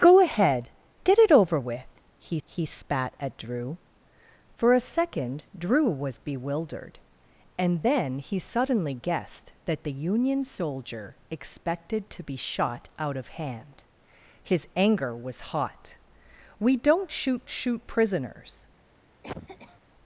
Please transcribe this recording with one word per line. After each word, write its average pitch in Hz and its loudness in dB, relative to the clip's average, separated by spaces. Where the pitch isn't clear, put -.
"Go 359 10
ahead, 160 4
get 403 6
it 440 8
over 190 6
with!" 123 -6
He - -6
he - -6
spat - -4
at 139 -6
Drew. 123 -6
For 240 4
a 254 4
second 151 -4
Drew 220 2
was 139 -4
bewildered, 143 -6
and 175 0
then 156 0
he 190 -4
suddenly 220 -2
guessed 123 -6
that 160 -4
the 143 -4
Union 233 0
soldier 131 -8
expected - -6
to - -12
be 135 -8
shot - -4
out 143 -4
of 127 -8
hand. 139 -10
His - -2
anger 180 2
was 120 -10
hot. - -6
"We 254 2
don't 320 2
shoot - -4
shoot - -6
prisoners!" - -2